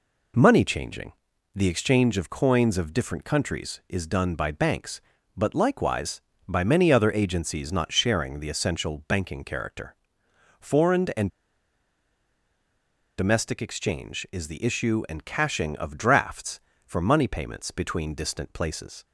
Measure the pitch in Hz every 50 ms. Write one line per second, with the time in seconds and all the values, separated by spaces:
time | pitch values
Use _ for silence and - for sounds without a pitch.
0 | _ _ _ _ _ _ - 117 143 226 240 175 98 - - - 65 57 - -
1 | - - - _ _ _ _ _ _ _ _ 98 98 92 85 - - - 131 127
2 | 127 120 92 98 82 - - - 143 131 127 123 120 113 92 92 85 78 80 123
3 | 113 - 90 80 - - 151 147 127 - 80 64 - - - - _ _ 90 92
4 | 80 80 104 95 92 90 85 76 78 76 76 - 160 165 110 65 - - - -
5 | _ _ _ _ _ _ _ 92 104 - - 147 208 277 277 - - 67 62 60
6 | 76 - - - _ _ _ _ _ - 90 90 90 104 143 180 185 165 139 117
7 | 104 107 - 107 104 90 92 85 78 - - 78 69 76 92 87 76 - - -
8 | - 123 110 85 69 65 69 73 76 73 73 - - 92 85 - - 85 76 76
9 | - _ 101 98 92 - 76 71 69 - - 64 53 - _ - - - _ _
10 | _ _ _ _ _ _ _ _ _ _ _ _ - - 139 147 165 175 180 180
11 | 185 180 - 110 104 92 _ _ _ _ _ _ _ _ _ _ _ _ _ _
12 | _ _ _ _ _ _ _ _ _ _ _ _ _ _ _ _ _ _ _ _
13 | _ _ _ - 92 98 113 113 - - 120 - 110 - - - - - 85 67
14 | - 52 - - - - - 90 78 76 80 - - 123 113 - - 117 110 110
15 | - - - 78 - - - - 151 143 - - 87 78 73 62 80 76 73 71
16 | - 117 139 131 101 - - - - - - - _ _ _ _ _ _ - 90
17 | 82 104 143 160 135 - - 85 71 58 53 - - - - - 85 - - 90
18 | 78 78 76 67 78 - - - 71 - _ - 87 80 - - - - - -
19 | - _